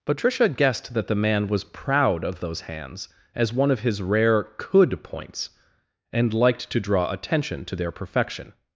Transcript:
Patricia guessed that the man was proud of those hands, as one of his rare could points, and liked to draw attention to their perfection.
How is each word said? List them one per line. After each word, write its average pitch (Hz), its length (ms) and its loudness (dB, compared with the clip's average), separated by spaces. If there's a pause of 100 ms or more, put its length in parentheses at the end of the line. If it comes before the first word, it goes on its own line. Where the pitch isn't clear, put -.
Patricia 202 440 2
guessed 131 440 0
that 113 140 0
the 110 80 0
man 104 320 2
was 101 160 0
proud 123 600 0
of 90 160 -6
those 82 220 -6
hands, 78 480 -12 (260)
as 113 180 0
one 135 180 2
of 117 100 0
his 104 200 0
rare 107 420 4 (140)
could 147 460 2
points, - 480 -12 (600)
and 117 220 0
liked 120 380 2
to 123 80 0
draw 95 320 2
attention 95 540 -4
to - 100 -6
their 85 160 -4
perfection. - 600 -4 (220)